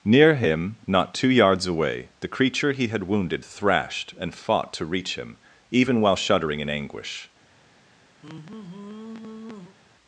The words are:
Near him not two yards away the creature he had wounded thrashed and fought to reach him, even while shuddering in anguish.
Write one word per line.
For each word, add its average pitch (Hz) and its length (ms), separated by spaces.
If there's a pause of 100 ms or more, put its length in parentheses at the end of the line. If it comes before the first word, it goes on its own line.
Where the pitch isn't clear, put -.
Near 143 300
him 92 440 (100)
not 95 260
two - 160
yards 95 380
away 73 420 (120)
the - 60
creature 135 440
he 127 160
had 104 160
wounded 85 420
thrashed - 760
and 87 160
fought - 420
to 87 100
reach 87 320
him, 60 200 (340)
even 123 300
while 101 140
shuddering 80 460
in 73 80
anguish. - 600 (2750)